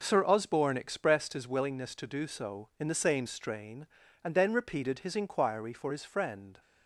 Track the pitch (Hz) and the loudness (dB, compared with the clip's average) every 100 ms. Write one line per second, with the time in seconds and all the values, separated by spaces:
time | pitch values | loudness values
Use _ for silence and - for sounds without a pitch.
0 | - 202 180 202 - 160 143 127 - - | 4 4 6 4 6 4 4 2 -4 0
1 | 160 151 - 147 123 131 139 131 127 - | 6 6 4 -8 -2 0 0 -4 -8 -10
2 | - 139 156 - 110 101 107 _ 160 160 | -8 -6 -6 -6 -8 -8 -12 _ -4 2
3 | 175 143 120 - - 107 107 120 151 _ | 2 2 -2 -8 -8 -8 -10 -16 -18 _
4 | _ _ 175 165 196 233 233 147 127 131 | _ _ 0 2 4 2 0 -4 -2 -4
5 | 185 208 202 - 127 110 110 120 143 147 | -4 -4 -4 0 0 0 -8 -8 -6 -6
6 | - 202 170 101 98 92 _ _ | -4 -4 -4 -6 -14 -20 _ _